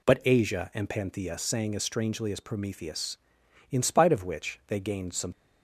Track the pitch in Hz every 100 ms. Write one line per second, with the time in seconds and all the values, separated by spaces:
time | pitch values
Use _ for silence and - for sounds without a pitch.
0 | - 131 127 127 101 92 85 110 101 110
1 | 98 - 90 82 - 120 107 101 - 120
2 | 110 107 110 95 - 104 101 92 80 -
3 | - - _ _ _ _ _ 131 - -
4 | 175 127 92 78 - - _ 104 98 98
5 | 92 - 90 - _ _